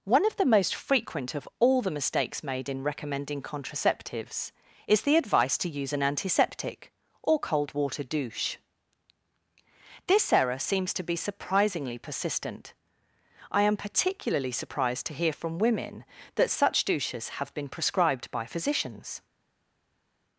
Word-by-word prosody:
One 265 - +5
of 435 - +1
the 390 - +2
most 210 -7 +5
frequent 160 - -1
of 145 - -6
all 255 +1 +5
the 190 - -1
mistakes 145 -3 -1
made 130 -2 -4
in 135 -1 -4
recommending 145 -1 -4
contraceptives 145 -1 -3 0.4
is 210 0 +5
the 290 +2 +4
advice 330 - +3
to 175 - -1
use 145 -2 -4
an 145 - 0
antiseptic 145 +6 0 0.3
or 315 - +4
cold 145 - -2
water 145 0 -1
douche. 135 -3 -3 1.5
This 405 +3 +4
error 125 -1 +4
seems 185 +6 0
to 185 - -2
be 170 0 -2
surprisingly 190 - -1
persistent. - - -5 0.8
I 205 - +4
am 210 0 +4
particularly 205 - 0
surprised 125 0 -2
to 155 - -4
hear 160 +2 +1
from 165 +2 -6
women 225 +2 0 0.3
that - - +3
such - - +3
douches - - -2
have - - -5
been 145 -2 -6
prescribed 160 -4 +1
by 115 - -4
physicians. 170 - -3
160 Hz, 140 wpm, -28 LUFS, 140-205 Hz, 1.5 s, One